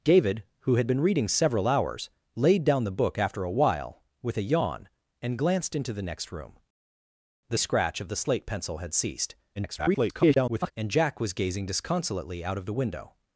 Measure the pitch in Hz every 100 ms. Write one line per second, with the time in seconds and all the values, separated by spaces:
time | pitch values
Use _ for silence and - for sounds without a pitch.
0 | - 180 110 107 - _ - 120 123 131
1 | 170 175 107 - 160 113 104 135 78 60
2 | - _ _ - 139 196 151 139 104 95
3 | 117 - 98 107 90 107 143 78 62 -
4 | _ _ 120 110 98 165 101 58 - _
5 | _ _ 123 120 151 185 - - 123 101
6 | 92 80 - 85 60 - _ _ _ _
7 | _ _ _ _ _ 113 - 120 85 -
8 | 87 101 - 120 - 104 - 80 87 -
9 | 107 65 - - _ 101 101 - - 190
10 | 110 - 165 135 127 113 - - 110 131
11 | 156 - 110 - 95 92 98 92 - 175
12 | 165 95 76 87 85 98 95 110 123 78
13 | - _ _